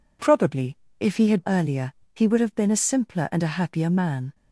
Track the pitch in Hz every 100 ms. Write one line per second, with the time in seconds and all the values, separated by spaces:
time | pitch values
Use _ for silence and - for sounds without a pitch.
0 | _ _ - 302 165 135 127 - - _
1 | 214 - 214 214 - 190 156 135 131 _
2 | _ - 220 233 233 - 202 214 - 269
3 | 226 185 147 170 165 156 170 165 165 185
4 | 180 135 127 - _